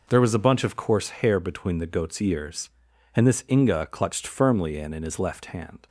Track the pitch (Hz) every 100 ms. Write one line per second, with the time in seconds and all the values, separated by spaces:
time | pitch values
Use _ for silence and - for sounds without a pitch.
0 | _ 123 120 110 120 131 107 - - 107
1 | - - 120 98 87 - 95 85 82 90
2 | 80 - 101 80 76 - - _ _ _
3 | _ - 123 120 - 131 127 80 78 -
4 | 95 - - - 135 113 80 76 76 78
5 | 80 - 90 - - 87 78 - _